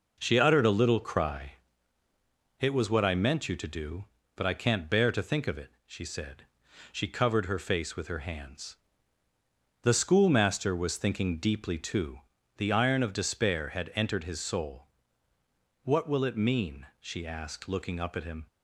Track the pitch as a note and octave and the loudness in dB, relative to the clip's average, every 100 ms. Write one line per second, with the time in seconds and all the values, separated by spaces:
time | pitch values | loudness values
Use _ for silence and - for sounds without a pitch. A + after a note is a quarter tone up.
0 | _ _ - A#2+ C#3+ D#3 A2+ G2+ A#2+ A2+ | _ _ 2 4 6 6 4 4 4 4
1 | - F#2 D2+ C#2+ C#2+ - _ _ _ _ | 2 0 0 -4 -12 -18 _ _ _ _
2 | _ _ _ _ _ _ C3 C3+ G#2 A2 | _ _ _ _ _ _ 0 0 2 4
3 | G2+ F2+ A2 D#3 - F2 D#2+ D#2+ D2+ F2 | 4 4 2 0 -4 -6 -6 -8 -8 -10
4 | G#2 _ _ - F#2+ F2+ B2 G#2+ D#2 G#2+ | -12 _ _ -4 -2 0 0 -2 0 2
5 | A#2+ G#2 - D3+ A#2 D2 C#2 _ _ - | 2 0 -2 -4 -4 -8 -12 _ _ -14
6 | E2+ - C#2+ - - _ _ - - - | -10 -8 -10 -14 -20 _ _ -20 -16 -6
7 | G#2 - B2 A2+ F#2+ F#2+ - F2+ D#2+ - | -6 0 2 2 0 -6 -2 -2 -2 -8
8 | D#2 E2 D2+ D#2 C#2+ C#2+ - - _ _ | -8 -8 -6 -10 -12 -16 -18 -18 _ _
9 | _ _ _ _ _ _ _ _ A#2+ A2+ | _ _ _ _ _ _ _ _ 2 2
10 | - F#3+ G3 B2+ G2+ - G2+ F2+ E2+ - | 6 6 8 6 4 2 -2 0 -2 0
11 | G#2 F#2+ F#2+ D#2+ G#2+ G#2+ - E2 - A2 | -2 0 -2 0 0 0 -4 -6 -2 -2
12 | D2+ C2+ _ _ _ _ G#2 G#2+ B2+ C3 | -4 -10 _ _ _ _ 0 2 2 0
13 | A#2 F#2+ F#2 - A2 E2 D2 F#2 E2 - | -2 -2 -6 0 0 0 -4 -8 -6 -2
14 | G#2+ G2+ D#2+ E2 - F#2 D2+ C2+ _ _ | -2 -2 -4 -8 -4 -4 -6 -12 _ _
15 | _ _ _ _ _ _ _ _ B2+ D3+ | _ _ _ _ _ _ _ _ -2 -2
16 | D3+ C#3 C3 A2 A2 B2+ F2 C#2 C#2 _ | 0 -2 0 0 0 0 -4 -8 -20 _
17 | - F2+ E2 D#2+ D#2 - - F#2+ - F2 | -12 -10 -8 -8 -8 -10 -6 -6 -4 -6
18 | F2 F2+ E2 D#2+ D#2+ _ | -4 -6 -8 -10 -14 _